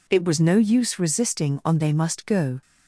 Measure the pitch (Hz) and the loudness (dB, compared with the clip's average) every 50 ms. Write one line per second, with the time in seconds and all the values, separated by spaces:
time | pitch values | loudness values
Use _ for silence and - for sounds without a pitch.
0 | _ _ 196 185 175 180 156 156 160 165 180 220 226 202 226 254 240 - - - | _ _ 0 0 2 0 2 2 4 4 4 4 4 4 2 0 0 -2 -4 -4
1 | 180 165 143 - 240 - - - 160 143 139 139 _ 156 165 151 156 151 151 151 | -2 -2 -2 -2 -2 -4 -2 -4 -2 -4 -4 -4 _ -2 0 0 0 0 0 0
2 | 160 165 - - - - 220 190 151 131 127 131 _ _ _ _ _ | -2 -2 -4 -8 -4 -2 -2 -2 0 -2 -6 -8 _ _ _ _ _